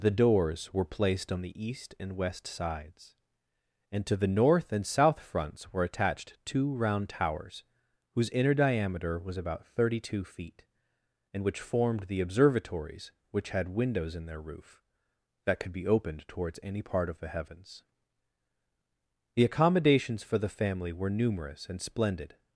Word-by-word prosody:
The 105 0 +5
doors 100 -7 +4
were 95 -1 -1
placed 95 -3 0
on 90 -1 -3
the 90 +4 -10
east 120 +5 -8
and 95 -1 -8
west 90 -1 -4
sides; 80 -1 -7 0.8
and 100 0 -2
to 105 - +2
the 100 0 +2
north 125 - +5
and 105 -1 0
south 150 +9 +5
fronts 80 -4 -6
were 90 -1 0
attached 90 - -2
two 140 +1 0
round 105 -5 0
towers, - - -4 0.5
whose 115 -2 +1
inner 130 +3 +4
diameter 100 - +1
was 90 +1 -8
about 85 -3 -6
thirty 115 -1 +1
two 110 -3 -5
feet, 90 -2 -14 0.7
and 100 - -3
which 100 - -1
formed 115 -5 0
the 95 0 -3
observatories 115 +7 +2 0.2
which 100 0 -3
had 95 -4 -1
windows 95 -5 -1
in 85 -1 -9
their 80 -1 -10
roof, 75 -1 -15 0.6
that - - +2
could 95 - -7
be 90 0 -8
opened 85 -9 +1
towards 85 -2 -6
any 100 +1 -6
part 90 -4 -1
of 85 -1 -8
the 80 - -9
heavens. 85 +3 -10 1.5
The 120 - +7
accommodations 145 - +5
for 110 - 0
the 105 0 -2
family 95 -3 -3
were 95 +3 -3
numerous 100 -11 -2
and 90 -1 -7
splendid. 105 -1 -3
100 Hz, 160 wpm, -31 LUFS, 90-115 Hz, 1.5 s, The